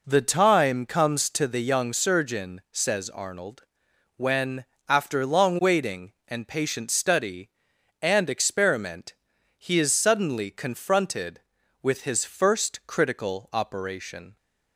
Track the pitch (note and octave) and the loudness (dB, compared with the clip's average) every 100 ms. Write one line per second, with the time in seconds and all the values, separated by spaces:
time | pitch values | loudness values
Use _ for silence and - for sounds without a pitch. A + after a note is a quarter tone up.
0 | - C#3 B2 D3+ G#3+ G3+ C#3 B2 A#2+ F3 | 2 2 2 4 6 6 4 0 -2 2
1 | D3+ D3 - - C#3 B2 A#2+ C3+ A#2+ A#2+ | 2 2 -2 -2 -2 -2 0 0 0 -2
2 | G3 F3+ C#3 A2+ F#2 F2+ _ - - G#2 | 0 0 0 -6 -6 -12 _ -4 -2 -2
3 | F#2+ - F#2+ F2+ F#2 B2+ _ _ _ _ | -6 -12 -12 -10 -14 -16 _ _ _ _
4 | _ _ B2+ C3+ C3 C3 - _ - C#3+ | _ _ 0 0 0 -6 -12 _ 0 0
5 | - C#3 C3 E3 F#3+ F3 F#3 E3+ A#2+ F#2 | 2 -2 2 4 4 4 2 2 0 -8
6 | F#2 _ _ A#2+ A2 D#3 C#3+ - A2 - | -14 _ _ -10 -6 -6 -4 -6 -4 -2
7 | - E3+ G#2+ F2+ F#2+ _ _ _ _ _ | 2 0 0 -10 -16 _ _ _ _ _
8 | D#3+ G#3 D#3+ B2 - - G3+ B2+ F#2 E2+ | 2 2 2 -2 -2 2 2 2 -4 -10
9 | - _ _ _ _ _ - F3 C#3+ - | -16 _ _ _ _ _ 0 2 2 2
10 | G#3+ A3 F3 A#2 G2+ - C3 A#2 - F#3+ | 4 2 0 -2 -6 -6 -8 -8 0 0
11 | F#3+ A2 F2 E2+ _ _ _ _ C3 C3 | 2 -6 -8 -10 _ _ _ _ -2 0
12 | C#3+ A#2 - - F#3+ A3 - - - - | -2 -4 -4 2 2 2 -2 -6 -8 0
13 | C#3 - G#2 F#2+ - A2+ G#2+ G2 F#2+ F#2+ | 0 0 -6 -6 -4 -4 -4 -6 -6 -8
14 | - F2+ F2+ G2+ _ _ _ | -12 -14 -16 _ _ _ _